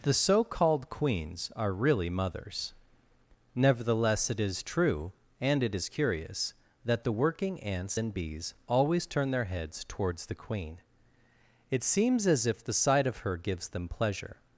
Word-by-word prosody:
The 140 -2 +4
so 205 +4 +6
called 160 - +1
queens 90 - -2
are 110 -3 -1
really 105 - +2
mothers. 95 0 -4 0.8
Nevertheless 115 -4 +3
it - - -5
is 100 -4 -1
true, 120 - 0 0.3
and 140 +2 +2
it 115 -4 0
is 95 -2 -2
curious, 85 - -2 0.3
that 120 0 0
the 120 - 0
working 165 - 0
ants 100 +1 -3
and 110 -2 -2
bees 80 -2 -6
always 150 +8 +3
turn 140 -5 -1
their 125 -3 0
heads 80 -4 -6
towards 90 -3 -4
the 110 - -7
queen. 90 -8 -7 0.9
It 130 -3 -1
seems 220 - +4
as 130 -8 +4
if 115 0 -1
the 115 - -5
sight 135 +2 +5
of 110 - -5
her 95 -3 -3
gives 90 0 -4
them 90 -1 -6
pleasure. 100 +2 -4
115 Hz, 160 wpm, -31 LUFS, 95-140 Hz, 0.9 s, so